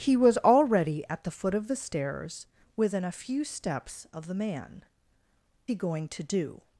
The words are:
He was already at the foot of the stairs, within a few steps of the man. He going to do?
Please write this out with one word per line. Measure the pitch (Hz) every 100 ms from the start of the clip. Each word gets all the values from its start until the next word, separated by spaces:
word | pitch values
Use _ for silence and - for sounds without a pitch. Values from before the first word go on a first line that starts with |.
He | - 254
was | 247 220
already | - 254 294 208 160 147 -
at | 160
the | 185
foot | - 190
of | 202 214
the |
stairs, | 262 - - 139 139 151 - - _ _
within | - 214 196
a | 180
few | - - 269
steps | 294 - 185 135 - - -
of | 160
the | 160
man. | 190 214 147 - - _ _ _ _ _ _ _ _
He | -
going | 214 180 160 156
to | -
do? | 156 196 143 - _